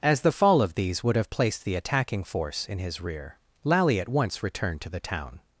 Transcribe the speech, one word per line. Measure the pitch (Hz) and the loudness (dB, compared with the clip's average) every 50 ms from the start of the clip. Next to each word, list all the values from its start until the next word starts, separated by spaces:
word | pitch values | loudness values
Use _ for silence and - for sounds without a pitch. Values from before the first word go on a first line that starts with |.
| - | 4
As | 151 151 131 | 4 2 4
the | - 165 | 4 2
fall | - - 202 202 190 147 110 | 4 6 6 6 6 6 4
of | 87 - | 2 2
these | - 95 90 87 - - | -2 -2 0 -2 0 0
would | 117 113 | 2 2
have | 117 110 _ | 2 0 _
placed | - - 131 110 - - - | 0 0 0 0 0 -4 -4
the | 104 90 | -4 -4
attacking | 90 - - 139 135 127 - 120 101 92 | -4 -2 -2 -2 -2 0 -2 -4 -6 -4
force | - - 92 80 73 71 - - | -4 -4 -4 -4 -2 -4 -8 -6
in | - 104 90 | -6 -6 -6
his | 92 90 82 - | -4 -6 -6 -6
rear, | 87 87 80 76 71 76 - _ _ _ _ _ _ | -6 -6 -6 -6 -10 -12 -16 _ _ _ _ _ _
Lally | 143 165 185 185 156 117 95 | 2 2 4 4 4 2 2
at | 87 - | 0 0
once | 123 147 127 95 - - | 0 0 0 0 -2 -4
returned | - 95 - - - 92 82 73 | -6 -6 -4 -2 -2 -2 -2 -4
to | - 85 | -8 -8
the | 87 87 | -8 -8
town. | - - - 82 71 64 60 - _ _ _ _ | -6 -6 -6 -6 -6 -10 -14 -18 _ _ _ _